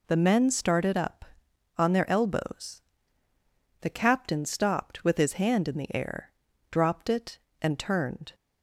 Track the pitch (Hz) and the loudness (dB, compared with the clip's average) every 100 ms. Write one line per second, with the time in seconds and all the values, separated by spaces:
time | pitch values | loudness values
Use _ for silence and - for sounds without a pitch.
0 | _ 165 175 220 262 - - 175 190 190 | _ 2 4 4 4 2 0 2 0 -2
1 | 165 _ - - _ _ _ - 170 185 | -4 _ -20 -20 _ _ _ 0 2 4
2 | - 196 226 - - - - - _ _ | 2 0 0 -2 -6 -12 -16 -18 _ _
3 | _ _ _ _ _ _ _ _ 160 - | _ _ _ _ _ _ _ _ -8 0
4 | 233 254 - 151 147 - 202 180 - - | 2 2 0 -4 -4 -2 -2 -2 -6 -2
5 | 170 165 147 - 202 240 151 147 - - | 0 2 0 0 0 0 0 -4 -4 -6
6 | - - - _ _ _ _ 165 165 170 | -6 -10 -12 _ _ _ _ 0 0 0
7 | - 233 - - _ _ 156 143 - 190 | -2 -4 -4 -20 _ _ -4 -2 -2 -2
8 | 127 - - _ _ _ | -2 -6 -14 _ _ _